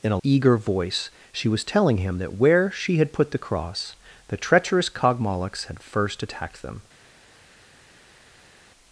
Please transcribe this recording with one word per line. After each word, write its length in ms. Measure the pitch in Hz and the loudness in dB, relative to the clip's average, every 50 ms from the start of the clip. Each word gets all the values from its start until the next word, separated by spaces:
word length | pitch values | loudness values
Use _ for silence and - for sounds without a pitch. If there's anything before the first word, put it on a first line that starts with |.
| - | 0
In 80 | 110 | 0
a 60 | 104 92 - | 0 0 2
eager 340 | 139 139 135 131 131 120 | 4 4 6 6 6 4
voice 520 | 110 104 - 95 95 87 92 - - - - - - - - | 4 2 -2 0 0 -2 -2 -4 -6 -8 -8 -14 -20 -20 -14
she 160 | - - - | -12 -4 -2
was 160 | 117 110 107 - | 0 0 0 -2
telling 340 | - - 208 208 156 117 | 0 2 2 4 4 2
him 200 | 95 90 95 90 | 2 0 -2 -4
that 160 | 90 92 - - | -4 -6 -8 0
where 360 | 98 123 151 165 180 185 196 | 2 4 6 6 6 4 0
she 280 | - - - - 180 | -2 -6 -2 0 2
had 160 | 156 156 151 - | 2 0 0 2
put 180 | - 147 147 | -2 -2 0
the 60 | - | -2
cross 580 | - - - 104 85 78 87 90 - - - - _ - - - - _ | -8 -4 -4 -4 -4 -4 -6 -8 -10 -12 -12 -16 _ -20 -20 -20 -20 _
the 100 | - 107 | -8 -8
treacherous 520 | - - - - 175 - - 190 180 170 - | -8 2 4 4 4 4 2 0 0 0 -2
Kogmollocks 760 | - - - 123 123 123 117 101 95 90 90 98 - - - | -4 0 2 2 2 2 -2 -2 -2 -2 -4 -6 -6 -10 -12
had 180 | - 92 - - | -12 -14 -14 -14
first 400 | - - 107 104 101 - - - | -6 -2 -2 -2 -2 -4 -8 -10
attacked 380 | - - - - 82 - - | -10 -8 -10 -10 -10 -10 -14
them. 220 | - - - 110 - _ - _ - - _ - - - - - - - - - - - - - - - - - - - - - - - - - - - _ - - - _ _ _ _ | -14 -12 -14 -14 -16 _ -20 _ -20 -20 _ -20 -20 -20 -20 -20 -20 -20 -20 -20 -20 -20 -20 -20 -20 -20 -20 -20 -20 -20 -20 -20 -20 -20 -20 -20 -20 -20 _ -20 -20 -20 _ _ _ _